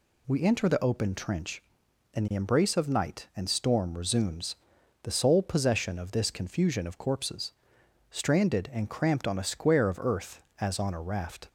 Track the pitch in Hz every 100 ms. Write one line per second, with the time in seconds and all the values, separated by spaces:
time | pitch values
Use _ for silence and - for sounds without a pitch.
0 | _ _ - 135 175 233 190 131 127 117
1 | 104 92 - 90 - - _ _ _ _
2 | _ - 104 101 98 127 196 - 147 123
3 | 73 - - - 95 - 131 117 90 85
4 | 87 120 104 82 - - _ _ _ _
5 | - - 127 175 185 151 131 117 - 90
6 | 90 113 107 - 95 - 180 117 85 -
7 | 131 135 - - - _ _ _ _ _
8 | _ - - 156 202 101 92 117 107 -
9 | 160 139 110 95 92 - 151 160 104 92
10 | 123 95 - - _ - 101 95 98 85
11 | 85 101 85 - -